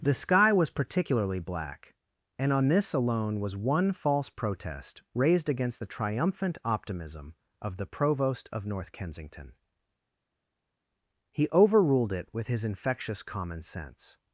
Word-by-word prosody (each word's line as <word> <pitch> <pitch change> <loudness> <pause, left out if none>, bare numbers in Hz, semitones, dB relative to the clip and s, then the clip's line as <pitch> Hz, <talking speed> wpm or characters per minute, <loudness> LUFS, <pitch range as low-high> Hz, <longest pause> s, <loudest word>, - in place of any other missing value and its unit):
The 145 0 +3
sky 205 +9 +6
was 180 -6 +3
particularly 125 - 0
black, 80 -5 -8 0.5
and 135 +1 +1
on 135 0 +3
this 195 +6 +4
alone 115 -6 0
was 100 -1 -4
one 145 - +1
false 145 -6 -1
protest 105 -6 -7
raised 155 +7 +3
against 125 -4 -2
the 115 - -6
triumphant 165 - -2
optimism 85 -9 -5 0.3
of 100 -3 -7
the 100 - -5
Provost 135 -2 0
of 110 -2 -6
North 100 -3 -7
Kensington. 75 -6 -10 1.8
He 150 +1 +1
overruled 165 - +6
it 90 -2 -5
with 115 -1 -6
his 120 -3 -1
infectious 110 0 -3
common 85 -5 -8
sense. - - -7
115 Hz, 135 wpm, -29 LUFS, 100-145 Hz, 1.8 s, sky